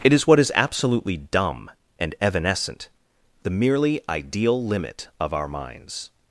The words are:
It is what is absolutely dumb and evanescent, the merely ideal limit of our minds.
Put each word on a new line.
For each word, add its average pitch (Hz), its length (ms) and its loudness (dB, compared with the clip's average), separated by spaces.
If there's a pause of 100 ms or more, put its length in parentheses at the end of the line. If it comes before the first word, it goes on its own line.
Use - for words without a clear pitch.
It 139 100 10
is 143 120 4
what 156 140 8
is 139 160 2
absolutely 120 600 0
dumb 71 520 -2 (300)
and 80 220 -4
evanescent, 95 680 -2 (540)
the 101 80 -4
merely 139 560 0
ideal 101 580 -2
limit 95 440 -6 (100)
of 80 140 -4
our 76 140 -4
minds. 69 640 -14 (180)